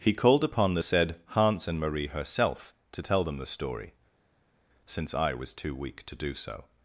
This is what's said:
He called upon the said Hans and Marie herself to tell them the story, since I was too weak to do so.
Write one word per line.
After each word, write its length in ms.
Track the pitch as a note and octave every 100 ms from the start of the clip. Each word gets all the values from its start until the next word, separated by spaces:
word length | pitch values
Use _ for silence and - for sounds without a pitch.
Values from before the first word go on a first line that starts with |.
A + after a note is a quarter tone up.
He 100 | A2
called 300 | G2+ A#2+ A2+
upon 300 | D#3 - G2
the 100 | F2
said 360 | - F2+ E2 E2 _
Hans 380 | A2 G#2+ G2 -
and 140 | D#2+
Marie 280 | D#2 D2+ D2
herself 640 | D2+ C#2+ - G#2+ B1+ - _ _
to 100 | -
tell 240 | - G2
them 140 | E2 C#2+
the 100 | C2
story, 460 | - C#2+ A1+ - _ _ _ _ _ _ _ _ _ -
since 280 | - D2+
I 200 | C2 D#2+
was 180 | B1 C2
too 240 | - D#2 C2+
weak 260 | C2+ - -
to 100 | -
do 160 | D2+
so. 320 | C2+ - G#1+ - _